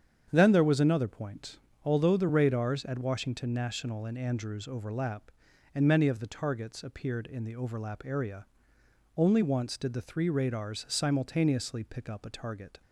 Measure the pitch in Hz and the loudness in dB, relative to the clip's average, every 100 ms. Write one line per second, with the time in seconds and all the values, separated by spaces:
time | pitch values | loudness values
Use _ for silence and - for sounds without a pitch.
0 | _ _ _ 151 202 190 151 139 147 165 | _ _ _ 6 8 8 6 6 4 4
1 | 117 - 104 101 - - _ _ 147 151 | 0 -6 -12 -12 -16 -20 _ _ 0 2
2 | 165 190 180 151 143 123 117 139 - 123 | 4 4 2 4 4 2 -2 -4 -6 -4
3 | 127 127 - 120 120 120 120 - 123 107 | -2 -2 -4 -4 -4 -2 -4 -6 -8 -6
4 | 110 117 123 120 107 104 110 127 107 113 | -8 -6 -2 -2 -4 -8 -8 -8 -6 -4
5 | 131 104 - _ _ _ _ 143 143 156 | -4 -6 -14 _ _ _ _ 2 4 6
6 | 147 117 110 - 151 120 113 - - - | 4 0 -8 -6 -6 -4 -8 -12 -14 -8
7 | 135 117 - 127 113 117 127 113 107 104 | -6 -6 -6 -8 -8 -8 -8 -6 -8 -10
8 | - 139 117 98 - _ _ _ _ _ | -6 -4 -4 -8 -16 _ _ _ _ _
9 | _ - 175 220 160 131 123 - 135 120 | _ 2 4 4 2 0 -2 -6 -6 -6
10 | - 160 170 139 131 113 104 107 - - | -6 -2 0 0 0 -2 -8 -10 -6 -2
11 | 147 139 127 165 156 127 - 117 107 123 | 0 0 0 2 2 2 -2 -10 -8 -10
12 | 117 104 123 - 117 104 95 - _ | -10 -12 -14 -12 -12 -12 -14 -20 _